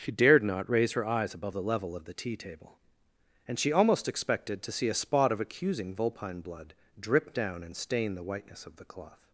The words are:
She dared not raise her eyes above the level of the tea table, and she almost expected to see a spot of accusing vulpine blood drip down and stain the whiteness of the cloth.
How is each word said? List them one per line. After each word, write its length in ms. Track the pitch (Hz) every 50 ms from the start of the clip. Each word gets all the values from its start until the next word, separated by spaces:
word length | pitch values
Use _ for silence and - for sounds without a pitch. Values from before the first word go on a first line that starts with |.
She 100 | - -
dared 300 | 113 - 120 135 156 139
not 260 | 104 104 92 92 95
raise 260 | - 123 113 117 113 -
her 120 | 123 107
eyes 300 | 107 117 113 107 95 -
above 180 | 85 98 101
the 100 | 95 101
level 320 | 90 104 113 107 98 87 87
of 120 | 87 80
the 80 | - 90
tea 240 | - - 123 113
table, 400 | - - 98 82 76 - - - _ _ _ _ _ _ _ _ _ _ _ _ _ _
and 140 | - 123 -
she 140 | - 143 151
almost 340 | 180 214 226 202 - -
expected 540 | - - - - - 120 - - - 104 95
to 100 | - -
see 160 | - - 127
a 60 | 113 101
spot 360 | - - _ - 139 139 123
of 120 | 113 101
accusing 520 | 110 - - - 175 190 185 120 95 92 95
vulpine 460 | 104 113 117 113 - 104 95 90 90
blood 340 | 87 90 85 80 78 76 - _ _ _ _
drip 360 | - 98 107 123 156 156 - -
down 300 | 127 110 95 90 87 85
and 120 | 85 85
stain 400 | - - _ 127 117 113 104 95
the 80 | 90 87
whiteness 420 | 92 98 101 - - - - -
of 120 | - 78
the 80 | - 98
cloth. 420 | _ - 92 85 78 - _ _ _